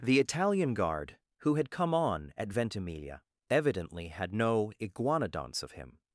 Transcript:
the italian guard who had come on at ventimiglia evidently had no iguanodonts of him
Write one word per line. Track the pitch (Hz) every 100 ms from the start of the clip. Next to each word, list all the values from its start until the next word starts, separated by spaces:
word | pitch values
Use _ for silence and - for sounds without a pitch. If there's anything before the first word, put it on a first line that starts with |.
the | 123 131
italian | 131 160 202 196 151
guard | 104 87 78 73 - _ _
who | 151 151
had | 143
come | - 170
on | 165 151 80 73 -
at | 104
ventimiglia | 104 117 104 90 78 71 69 _ _ _
evidently | 139 147 92 82 87 85
had | 76 90
no | 107 113 113 107 -
iguanodonts | 107 - 123 160 104 80 64 -
of | 65
him | - 64 - _